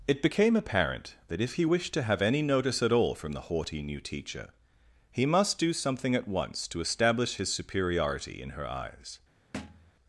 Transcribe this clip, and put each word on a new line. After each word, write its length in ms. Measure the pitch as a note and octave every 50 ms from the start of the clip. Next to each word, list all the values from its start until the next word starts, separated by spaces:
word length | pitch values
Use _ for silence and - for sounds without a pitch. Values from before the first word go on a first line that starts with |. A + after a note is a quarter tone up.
| -
It 160 | - C#3 C#3 -
became 320 | D#3 - - G#3 A#3 A#3
apparent 600 | G#3+ - - - F#2+ E2+ C2+ B1+ A1+ - - - - -
that 140 | - E2 F2
if 120 | A2+ C3 -
he 120 | - E3+
wished 300 | D#3+ F3 F3 F3 - -
to 100 | D#3+ B2+
have 180 | G#2+ G#2+ F2+
any 200 | G2 G#2+ C3 D3+
notice 400 | D3+ C#3+ C#3 C3 B2+ C3+ A2+ -
at 120 | B2 A2 A#2
all 220 | A#2+ G#2 C#2+ B1
from 180 | - - D2+ C#2+
the 160 | C2+ - -
haughty 320 | E2 D#2+ D2+ - D#2+ D2+
new 180 | D2 D2 C#2+ C#2+
teacher 500 | - - - C#2+ - - - B1 G#1+ - _ _ _ _ _ _ _ - _ _ _ _
he 140 | - A#2 B2+
must 320 | C#3+ E3 F#3 G3+ G3+ -
do 160 | - E3 E3 E3
something 420 | - - C#3 C3 B2 - C3 B2
at 120 | A#2 -
once 400 | G2+ F#2+ F2+ C#2+ G1+ - - -
to 120 | - - E2+
establish 560 | E2 - - - A2+ A#2 A#2 A#2+ B2 A#2 -
his 160 | - G2 -
superiority 880 | - - E2 - - G2 F#2 F2+ F2 E2+ D#2 C#2+ C#2 C2+ - - G1+ G1+
in 100 | B1+ C2+
her 160 | - - C#2+
eyes. 520 | A#1 C2 C2 A#1 - - - - - - - _ _ _ _ _ _ - - - - - - - - _ _ _